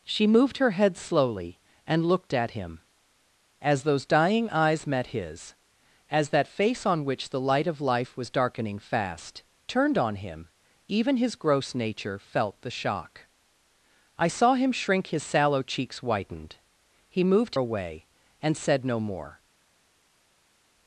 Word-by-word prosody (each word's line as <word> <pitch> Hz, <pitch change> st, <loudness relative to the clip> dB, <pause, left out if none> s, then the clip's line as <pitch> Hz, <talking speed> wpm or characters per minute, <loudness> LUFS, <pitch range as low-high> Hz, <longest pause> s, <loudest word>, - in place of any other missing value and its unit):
She 215 Hz, -1 st, +2 dB
moved 230 Hz, +5 st, +6 dB
her 260 Hz, -3 st, +4 dB
head 200 Hz, -1 st, +3 dB
slowly, 110 Hz, -, -1 dB, 0.3 s
and 160 Hz, +2 st, +1 dB
looked 185 Hz, +1 st, +1 dB
at 115 Hz, -2 st, 0 dB
him. 85 Hz, -8 st, -11 dB, 0.8 s
As 145 Hz, -1 st, +2 dB
those 140 Hz, -3 st, +1 dB
dying 190 Hz, +9 st, +4 dB
eyes 155 Hz, -3 st, +2 dB
met 130 Hz, -3 st, -1 dB
his, 80 Hz, -1 st, -9 dB, 0.6 s
as 150 Hz, -2 st, +1 dB
that 145 Hz, -3 st, +3 dB
face 225 Hz, +5 st, -1 dB
on 175 Hz, -7 st, +1 dB
which 135 Hz, -2 st, -4 dB
the 135 Hz, -, -3 dB
light 135 Hz, +4 st, +2 dB
of 160 Hz, -4 st, -3 dB
life 125 Hz, -2 st, -1 dB
was 125 Hz, -3 st, -7 dB
darkening 120 Hz, -5 st, -2 dB
fast, 100 Hz, -6 st, -5 dB, 0.2 s
turned 280 Hz, +3 st, +2 dB
on 110 Hz, -2 st, +1 dB
him, 85 Hz, -5 st, -13 dB, 0.4 s
even 235 Hz, +7 st, +1 dB
his 245 Hz, -2 st, 0 dB
gross 140 Hz, -4 st, 0 dB
nature 110 Hz, -4 st, -5 dB
felt -, -, -3 dB
the -, -, -9 dB
shock. -, -, -6 dB, 0.9 s
I 170 Hz, -, +3 dB
saw 240 Hz, +10 st, +4 dB
him 260 Hz, 0 st, +2 dB
shrink 190 Hz, -5 st, 0 dB
his 160 Hz, -5 st, -3 dB
sallow 145 Hz, -2 st, +3 dB
cheeks 130 Hz, -1 st, -5 dB
whitened, 95 Hz, -9 st, -5 dB, 0.5 s
he 185 Hz, -, 0 dB
moved 200 Hz, +6 st, +3 dB
away, 95 Hz, -11 st, -4 dB, 0.4 s
and 155 Hz, 0 st, +1 dB
said 140 Hz, -4 st, +1 dB
no 120 Hz, -3 st, -1 dB
more. 100 Hz, -4 st, -8 dB
140 Hz, 150 wpm, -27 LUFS, 115-185 Hz, 0.9 s, moved